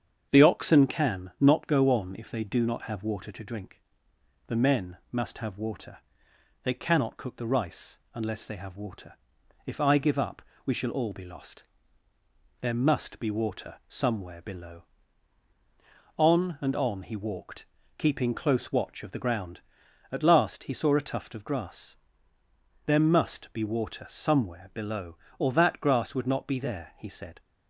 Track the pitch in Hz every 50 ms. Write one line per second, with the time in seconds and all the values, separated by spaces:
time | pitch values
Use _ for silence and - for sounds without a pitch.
0 | _ _ _ _ _ _ - 139 139 175 - - - - 165 147 139 135 - -
1 | 156 123 98 92 92 90 - _ 143 139 151 - - - 151 139 135 135 127 110
2 | 92 92 95 - - - - 113 110 104 123 123 117 117 120 - - - 107 95
3 | 98 110 107 98 - - 95 - 107 101 120 107 92 - - _ _ _ _ _
4 | _ _ _ _ _ _ _ _ _ - 120 113 123 143 139 113 92 90 90 -
5 | _ _ - 123 117 - - - 120 107 92 101 107 110 104 - - - - -
6 | _ _ _ _ _ _ _ _ _ _ _ _ _ 131 123 _ - - 170 151
7 | 120 113 - - - 127 _ - 120 113 131 123 92 90 - - - - - _
8 | _ _ _ 120 110 110 110 104 - - 107 90 98 95 87 101 104 98 92 -
9 | - - - _ _ _ _ _ _ _ _ _ _ - 120 - 151 139 143 143
10 | 131 156 123 139 117 90 - - - _ _ _ _ - 123 - - 120 - 131
11 | 123 107 92 95 90 90 90 78 - - - - _ _ _ _ _ _ _ _
12 | _ _ _ _ _ _ _ _ _ _ _ _ - 123 117 117 127 151 147 110
13 | - - - _ 120 107 104 110 113 107 92 - - - - - _ _ - -
14 | - 123 113 104 92 90 87 85 - - 92 87 87 85 85 85 - _ _ _
15 | _ _ _ _ _ _ _ _ _ _ _ _ _ _ _ _ _ _ _ -
16 | _ _ _ - 156 160 170 170 185 180 160 - 147 135 131 - 139 120 101 95
17 | 92 98 113 101 101 110 98 92 - - - - - _ _ _ _ _ _ -
18 | - 156 143 - 131 120 117 - - 151 131 120 - - - 127 98 - _ -
19 | - 95 - 110 - 123 117 107 92 85 87 - _ _ _ _ _ _ _ _
20 | _ _ - 135 - 160 170 143 107 92 - - - - - - - 151 143 147
21 | 139 - - 110 - - - 110 - - 147 127 101 87 - - - - - _
22 | _ _ _ _ _ _ _ _ _ _ _ _ _ _ _ _ _ - 151 151
23 | 156 156 170 165 139 - - - - - _ 113 110 101 110 117 110 - - -
24 | - - - - - - 151 143 110 90 85 87 90 95 _ 110 107 104 110 104
25 | 90 85 82 _ _ - - _ 160 131 120 156 170 175 - - - 147 135 120
26 | - - - 135 117 127 135 139 - - 139 127 123 135 104 85 82 - _ _
27 | - 98 - - - 85 85 - _ _ _ _ _